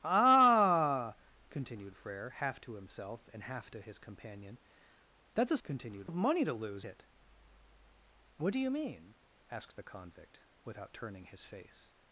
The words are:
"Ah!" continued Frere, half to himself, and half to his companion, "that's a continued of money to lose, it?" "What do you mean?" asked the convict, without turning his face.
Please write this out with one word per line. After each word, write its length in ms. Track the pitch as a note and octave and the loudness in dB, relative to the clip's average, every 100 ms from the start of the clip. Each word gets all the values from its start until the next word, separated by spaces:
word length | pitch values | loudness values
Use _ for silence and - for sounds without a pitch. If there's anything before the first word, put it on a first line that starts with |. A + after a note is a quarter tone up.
"Ah!" 1120 | D#3 F#3+ B3 C4 B3+ A3+ G3 E3+ D3+ C3+ A#2 - - - - | 4 6 8 10 10 8 8 6 4 2 -2 -10 -20 -20 -10
continued 460 | D3 C3 A2+ G2 | -8 -6 -8 -12
Frere, 360 | F#2+ G#2+ G2 A#2 | -12 -10 -8 -8
half 280 | - C#3 B2 | -4 -6 -6
to 140 | - | -12
himself, 540 | G#2+ F#2+ - G2 A2+ - | -12 -12 -10 -10 -10 -12
and 100 | A2 | -14
half 260 | G2+ B2+ - | -10 -10 -10
to 100 | A2 | -14
his 180 | G#2 G#2 | -14 -16
companion, 600 | - G2+ A2+ G2+ G2 A#2+ _ _ _ _ _ _ _ | -16 -16 -16 -14 -16 -18 _ _ _ _ _ _ _
"that's 180 | - A#3+ | -2 0
a 60 | D#4 | 0
continued 460 | - C#3 A#2+ G2+ | -2 -8 -6 -10
of 80 | G2 | -6
money 300 | E3+ A3+ E4+ | 0 2 2
to 100 | G3 | 0
lose, 320 | A#2 A2 G2+ | 0 -4 -6
it?" 220 | G2+ - - _ - - - - - _ - _ _ _ _ - | -10 -14 -20 _ -20 -20 -20 -20 -20 _ -20 _ _ _ _ -4
"What 180 | E3+ | -2
do 60 | B3+ | 0
you 100 | C4 | -2
mean?" 460 | C#4+ C#4+ F#2+ E2+ A2+ _ _ _ | -2 -6 -10 -18 -20 _ _ _
asked 260 | A2+ - - | -12 -10 -16
the 80 | |
convict, 640 | - G2 F2+ E2+ D#2+ - _ _ | -14 -14 -14 -18 -20 -20 _ _
without 300 | - G#2 G2+ | -14 -12 -14
turning 320 | - A2+ G2 F2+ | -12 -12 -12 -16
his 180 | G2 | -18
face. 500 | - G2+ F2 - - _ _ | -16 -16 -16 -20 -20 _ _